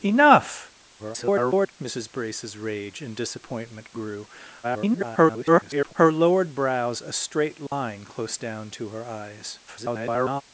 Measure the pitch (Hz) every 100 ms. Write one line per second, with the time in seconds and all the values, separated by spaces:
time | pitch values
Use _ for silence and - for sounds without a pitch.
0 | 202 233 294 220 - - - _ _ _
1 | 107 113 190 202 123 190 196 _ 127 127
2 | 110 131 110 107 113 104 107 104 101 -
3 | 135 110 117 - - 120 117 110 110 117
4 | 107 104 107 - - - 120 123 202 220
5 | 117 113 160 113 139 165 - 143 143 -
6 | 165 156 170 185 175 135 135 127 120 117
7 | 147 - - 160 151 151 143 139 123 101
8 | 101 - 110 - 120 110 107 - 110 110
9 | 120 107 104 104 - - - - 120 117
10 | 117 120 131 139 -